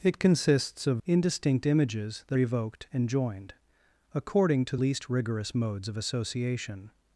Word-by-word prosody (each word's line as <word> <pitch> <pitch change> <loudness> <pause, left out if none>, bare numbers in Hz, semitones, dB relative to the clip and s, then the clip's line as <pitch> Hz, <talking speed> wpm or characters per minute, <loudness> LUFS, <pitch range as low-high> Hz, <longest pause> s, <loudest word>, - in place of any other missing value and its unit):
It 185 -3 +3
consists 150 -8 +3
of 135 -4 +3
indistinct 175 -7 +2
images 110 -8 +1
that 135 - 0
evoked 120 -3 -1
and 125 -3 0
joined 110 -8 -3 0.6
according 160 -6 +2
to 135 - -4
least 130 +1 -1
rigorous 115 -3 -2
modes 110 -3 -2
of 110 - -8
association. 115 -3 -4
125 Hz, 135 wpm, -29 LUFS, 110-145 Hz, 0.6 s, It